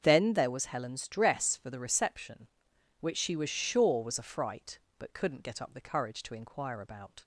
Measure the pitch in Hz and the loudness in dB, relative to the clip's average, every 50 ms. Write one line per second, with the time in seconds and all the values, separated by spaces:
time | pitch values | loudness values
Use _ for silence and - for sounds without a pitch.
0 | - 160 151 160 202 226 220 190 135 123 123 135 - - - 123 123 123 127 131 | 8 10 8 8 8 6 4 4 2 2 0 -4 -6 -6 -6 -6 -6 -6 -8 -10
1 | - - - 196 220 190 135 - - - - - _ 127 127 127 123 117 - - | -10 -8 0 4 4 4 4 4 0 -2 -2 -4 _ -10 -8 -8 -4 -2 0 0
2 | - - _ - - - 113 104 113 _ _ _ _ _ _ _ _ _ _ _ | 0 0 _ -8 -16 -16 -16 -18 -20 _ _ _ _ _ _ _ _ _ _ _
3 | - 165 - - - - 175 156 151 143 - - - - - 247 240 185 135 117 | -4 -2 -2 -2 -2 -2 0 0 0 -2 -2 -2 -4 2 4 6 6 6 4 2
4 | 113 117 - - 113 - - - 135 110 101 - _ - - - _ _ _ _ | 0 -4 -6 -6 -8 -6 -4 -4 -2 -2 -4 -8 _ -16 -18 -18 _ _ _ _
5 | - - _ - - 175 135 127 - 123 117 - 127 - - 127 _ - - 151 | -14 -14 _ -4 -4 -4 -4 -6 -12 -12 -10 -10 -12 -12 -12 -16 _ -4 -2 -2
6 | 127 110 110 - - - 117 110 113 - - - 139 131 120 107 98 - 107 101 | -2 -2 -6 -10 -10 -10 -10 -10 -12 -12 -8 -6 -6 -6 -6 -8 -10 -14 -14 -16
7 | 98 - _ - - | -16 -16 _ -20 -20